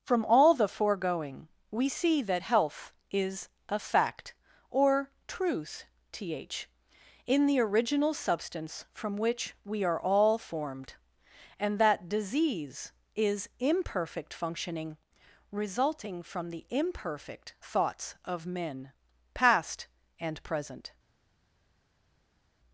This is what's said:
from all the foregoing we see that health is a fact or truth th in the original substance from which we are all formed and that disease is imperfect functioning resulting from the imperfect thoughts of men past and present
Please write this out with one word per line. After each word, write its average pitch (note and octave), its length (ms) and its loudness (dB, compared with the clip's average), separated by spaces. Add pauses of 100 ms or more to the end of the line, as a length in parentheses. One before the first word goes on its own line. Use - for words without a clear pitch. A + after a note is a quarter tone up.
from A3+ 220 2
all C#4 280 8
the A#3+ 140 4
foregoing F3 800 0 (220)
we B3 180 0
see D#4 360 2
that F3+ 200 0
health F#3 520 2 (180)
is F#3+ 380 -2 (180)
a G#3 120 -2
fact - 540 0 (360)
or C4+ 420 2 (160)
truth B3 560 -4 (280)
th - 560 -8 (580)
in C#4+ 200 4
the C#4 140 4
original A#3+ 540 2
substance - 800 -4
from G3+ 240 -6
which A#3 360 -2 (100)
we G3+ 200 -4
are E3+ 160 2
all G#3 380 4
formed C#3+ 580 -8 (640)
and G#3 200 0
that G#3 300 4
disease G#3 840 -2 (240)
is G#3 340 0 (100)
imperfect B3 760 -2
functioning E3 640 -6 (540)
resulting G#3 720 -2
from E3+ 260 -6
the E3+ 200 -10
imperfect A3+ 920 -6
thoughts - 540 -2 (100)
of F3 200 -6
men D3+ 460 -6 (420)
past A3 540 2 (320)
and D#3+ 240 -6
present C#3+ 500 -6 (1800)